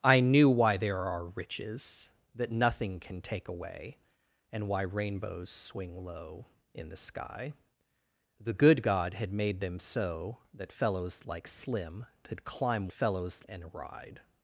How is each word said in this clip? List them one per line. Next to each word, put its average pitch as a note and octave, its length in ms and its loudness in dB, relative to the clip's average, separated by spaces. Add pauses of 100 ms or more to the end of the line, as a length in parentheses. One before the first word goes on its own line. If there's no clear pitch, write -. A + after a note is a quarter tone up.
I C3 160 8
knew C3+ 300 8
why A2+ 280 6
there F#2+ 280 0
are F2 200 -2
riches G2+ 840 -8 (240)
that A#2 180 -4
nothing A2+ 480 2
can F2+ 220 -10
take - 260 -8
away F2 500 -10 (540)
and G#2+ 160 -4
why G2 140 0
rainbows G2 720 -4
swing F#2 520 -10
low E2+ 440 -12 (260)
in D#2+ 160 -10
the E2+ 80 -12
sky. - 560 -10 (880)
The A2 140 -4
good C#3 280 8
God F#2+ 320 2
had G2 180 -4
made G#2 280 0
them F2+ 180 -4
so F#2 640 -4 (160)
that F#2+ 160 -10
fellows F#2 560 -2
like E2+ 200 -8
Slim G2+ 600 -6 (160)
could - 220 -10
climb A2+ 460 -2
fellows F#2 560 -2
and E2 240 -12
ride. - 500 -14 (220)